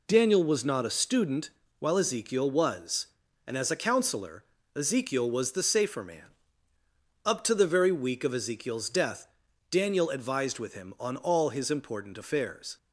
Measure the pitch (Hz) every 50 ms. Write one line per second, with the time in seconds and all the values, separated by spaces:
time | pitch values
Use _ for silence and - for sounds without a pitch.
0 | _ - 196 226 233 220 208 190 170 151 156 123 117 143 135 131 123 110 - -
1 | - - 254 254 208 147 131 151 - - _ _ _ _ _ _ 143 151 170 196
2 | 185 - 131 113 104 - 127 127 135 139 135 160 165 135 101 90 85 - - -
3 | - _ _ _ _ _ _ _ _ - 123 131 131 - 160 - - 214 247 262
4 | - - - 107 98 82 78 98 _ _ _ _ _ _ _ 147 147 139 220 262
5 | - - 139 127 120 120 117 127 131 123 - 185 - - - 220 208 - - 120
6 | 101 90 82 78 - - _ _ _ _ _ _ _ _ _ _ _ _ _ _
7 | _ _ _ _ _ 208 220 - - - 226 202 202 165 170 185 180 190 185 147
8 | 127 127 123 123 - 135 123 127 104 113 117 104 - 127 113 113 110 - - 185
9 | 165 120 101 - - _ _ _ _ _ _ _ _ _ - 180 196 202 202 180
10 | 170 160 139 135 117 127 131 135 135 131 - - 113 98 - 104 92 92 101 _
11 | 113 123 131 135 - 180 175 165 156 139 113 135 127 120 151 143 - - 117 101
12 | 101 101 92 107 104 - 156 147 123 98 - - - - - _ _ _